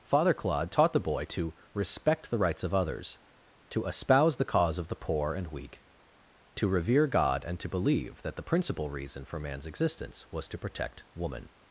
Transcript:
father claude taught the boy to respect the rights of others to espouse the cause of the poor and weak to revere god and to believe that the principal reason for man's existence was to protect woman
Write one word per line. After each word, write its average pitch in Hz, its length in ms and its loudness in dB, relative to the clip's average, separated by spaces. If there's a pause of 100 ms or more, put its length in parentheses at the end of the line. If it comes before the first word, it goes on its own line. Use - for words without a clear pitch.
father 165 300 4
claude 82 380 0
taught 160 220 4
the 135 60 4
boy 76 260 0
to 82 280 -4 (200)
respect - 560 0
the 120 80 -2
rights 90 260 0
of 90 100 -2
others 80 460 -2 (500)
to - 160 -2
espouse 135 500 4
the 127 100 0
cause 85 320 2
of 85 100 -4
the 92 80 -4
poor 76 380 -2
and 85 140 -4
weak 69 360 -10 (720)
to 107 120 0
revere 98 400 4
god 76 380 2
and 87 140 -4
to - 100 -6
believe 92 540 0
that 78 120 -6
the 78 80 -8
principal 87 460 0
reason 69 340 -8
for 78 160 -8
man's 71 260 -6
existence - 680 -4
was 80 180 -6
to - 80 -8
protect - 480 -8 (100)
woman 76 340 -6 (200)